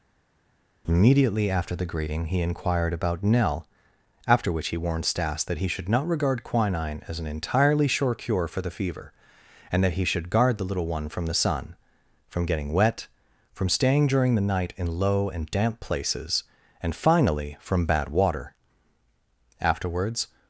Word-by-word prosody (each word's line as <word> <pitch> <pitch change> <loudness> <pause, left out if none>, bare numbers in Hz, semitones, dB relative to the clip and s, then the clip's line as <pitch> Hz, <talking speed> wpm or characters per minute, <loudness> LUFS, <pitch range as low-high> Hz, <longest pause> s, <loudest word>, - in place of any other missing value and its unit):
Immediately 105 +3 +5
after 90 -1 -1
the 90 0 -3
greeting 80 0 -4
he 90 +2 -1
inquired 85 0 -1
about 85 +2 -3
Nell, 100 -8 +2 0.6
after - - +4
which 80 -2 -3
he - - -4
warned 80 -1 -3
Stas - - 0
that - - -4
he 95 - -2
should 85 - -4
not 125 +7 +2
regard 140 -8 0
quinine 85 -10 -1
as 80 - -6
an 80 - -6
entirely 140 - +2
sure 130 -2 +1
cure 90 -5 -2
for 95 - -5
the 90 - -5
fever 90 -2 -6 0.6
and 90 +1 +3
that 95 -3 +2
he 95 - -1
should 90 -1 -1
guard 120 +1 +4
the 95 - -3
little 90 -3 -3
one 80 -2 -4
from 85 +2 -5
the 80 - -3
sun, - - 0 0.5
from 85 0 -3
getting 75 -3 -2
wet, 105 +6 +2 0.4
from 95 - -2
staying 140 +8 +4
during 130 -3 +3
the - - +2
night 95 -3 -1
in 85 -2 -4
low 100 0 +2
and 80 -5 -7
damp 115 +3 -1
places, - - -1 0.4
and 85 -1 -3
finally 75 - +2
from 90 -3 0
bad 75 -4 +1
water. - - 0 1.1
Afterwards 90 +7 -1
90 Hz, 165 wpm, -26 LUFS, 85-110 Hz, 1.1 s, Immediately